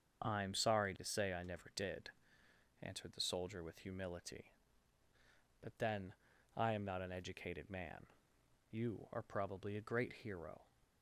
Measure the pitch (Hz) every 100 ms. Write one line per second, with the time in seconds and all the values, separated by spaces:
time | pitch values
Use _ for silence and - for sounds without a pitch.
0 | _ _ 113 104 95 98 - 110 101 92
1 | - - 98 87 90 87 - - 95 80
2 | - - - - - - _ _ - 98
3 | 90 - - 90 92 98 82 - 95 92
4 | 95 87 - - - - _ - _ _
5 | _ - - - _ _ 113 - 113 104
6 | 92 - - - - - 113 107 98 92
7 | 92 90 90 90 - 82 - 92 82 50
8 | - - _ _ _ - _ 110 117 98
9 | - 117 - 107 98 95 104 104 107 117
10 | 123 - 113 90 80 - - _ _ _